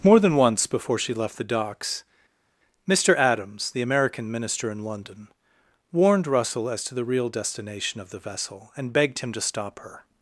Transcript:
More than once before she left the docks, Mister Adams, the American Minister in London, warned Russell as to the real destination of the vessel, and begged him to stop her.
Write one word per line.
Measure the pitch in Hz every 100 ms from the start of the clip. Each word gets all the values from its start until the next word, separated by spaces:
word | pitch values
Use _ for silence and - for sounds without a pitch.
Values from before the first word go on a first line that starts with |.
More | 196 220
than | 196
once | 147 123 110
before | - 120 - 113
she | -
left | 113 110 -
the |
docks, | 107 117 107 104 - - _ _ _ _ _ _ _ _
Mister | - 190 -
Adams, | 156 131 113 98 104 -
the | 127
American | 123 139 135 - 113
Minister | 117 113 - 117
in | 107
London, | 107 104 98 98 107 _ _ _ _ _ _
warned | 170 196 202 151
Russell | 131 117 120 113
as | 113
to | -
the | 123
real | 120 127 120
destination | 110 104 - 104 104 - 113
of | 92
the | 98
vessel, | 107 95 - 98 107
and | - 127
begged | 117 147 127
him | 123
to | 110
stop | - - 101 -
her. | 95 - _ _